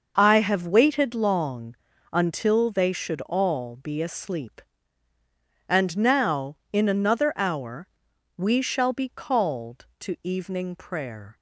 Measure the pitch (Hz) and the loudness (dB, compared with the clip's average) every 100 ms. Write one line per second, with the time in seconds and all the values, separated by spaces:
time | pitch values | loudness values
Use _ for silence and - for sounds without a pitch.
0 | _ - 208 220 196 202 175 202 294 294 | _ 4 6 6 4 -2 4 6 6 4
1 | 269 233 208 185 147 123 117 - _ _ | -2 0 2 2 0 -4 -10 -14 _ _
2 | _ 170 175 - 214 220 233 196 185 185 | _ 0 0 0 2 2 2 2 0 -2
3 | - 151 - 185 190 143 123 120 151 147 | -6 -6 -4 0 0 0 -4 -10 -6 -4
4 | 170 - - 175 120 - _ _ _ _ | -4 -8 -6 -6 -6 -14 _ _ _ _
5 | _ _ _ _ _ _ - 185 190 165 | _ _ _ _ _ _ 0 0 0 0
6 | 233 277 214 143 135 151 _ 202 214 196 | 2 2 0 -2 -4 -12 _ 0 0 2
7 | 202 226 294 - 190 156 120 127 185 _ | 2 2 0 0 -2 -2 -6 -10 -14 _
8 | _ _ _ - 190 247 254 - 254 254 | _ _ _ -4 0 0 0 0 0 0
9 | 262 - - 254 185 127 117 123 - _ | -6 -8 -2 0 2 -2 -8 -14 -20 _
10 | - 175 180 185 180 185 180 175 - 170 | -8 -6 -4 -4 -4 -6 -6 -8 -8 -6
11 | 131 110 101 - | -6 -10 -14 -18